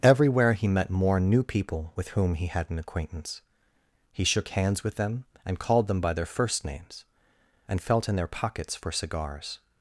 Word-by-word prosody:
"Everywhere 130 -3 +8
he 105 0 -1
met 95 -1 +2
more 95 +1 +3
new 105 +8 +5
people 85 -8 -4
with 90 - -5
whom 90 -4 +1
he 90 +2 -3
had 85 -2 -4
an 80 - -4
acquaintance. 80 -1 -7 0.7
He - - -3
shook - - +3
hands 95 0 0
with 110 -1 -3
them, 115 +5 -3 0.2
and 95 -2 -4
called 115 -2 +4
them 95 -3 0
by 85 -1 +1
their 85 +1 -2
first - - 0
names, - - -11 0.6
and 95 -2 -2
felt 115 +3 +1
in 100 - +1
their 85 -2 -1
pockets - - -5
for - - -8
cigars. 75 -3 -5
95 Hz, 190 wpm, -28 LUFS, 85-110 Hz, 0.7 s, Everywhere